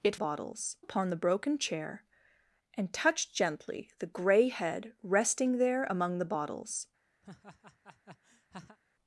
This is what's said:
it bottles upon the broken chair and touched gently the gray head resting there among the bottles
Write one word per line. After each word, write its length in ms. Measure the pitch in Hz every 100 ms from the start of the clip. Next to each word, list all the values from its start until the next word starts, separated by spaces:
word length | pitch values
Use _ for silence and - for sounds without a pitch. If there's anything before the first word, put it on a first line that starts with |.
it 120 | 208
bottles 600 | 202 156 147 - - - -
upon 300 | - 202 185
the 60 | 170
broken 420 | 175 196 285 294
chair 460 | - 160 156 - _ _ _ _ _ _ _
and 200 | - 190
touched 400 | - 311 320 -
gently 580 | - 175 151 - - - _
the 80 | 175
gray 420 | - 180 202 254
head 460 | - 170 - 226 _
resting 560 | 180 196 233 - 254 247
there 280 | 247 254 269
among 300 | 185 175 180
the 60 |
bottles 640 | 175 160 147 - - - - _ _ _ - - 202 - 202 _ 202 _ - - _ _ _ 190 180 214 _ _